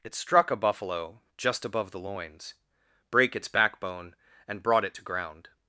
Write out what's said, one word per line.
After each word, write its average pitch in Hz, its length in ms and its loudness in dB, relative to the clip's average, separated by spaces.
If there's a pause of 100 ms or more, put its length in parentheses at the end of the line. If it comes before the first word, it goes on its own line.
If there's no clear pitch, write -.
It 113 120 -14
struck - 340 4
a 131 60 2
buffalo 98 640 -2 (160)
just - 260 -2
above 104 280 -4
the 95 80 -10
loins, 87 560 -10 (560)
brake 123 240 4
its - 120 -8
backbone, 90 680 -2 (320)
and 101 160 -10
brought 113 200 4
it 98 120 -6
to - 80 -16
ground. 82 480 -8 (180)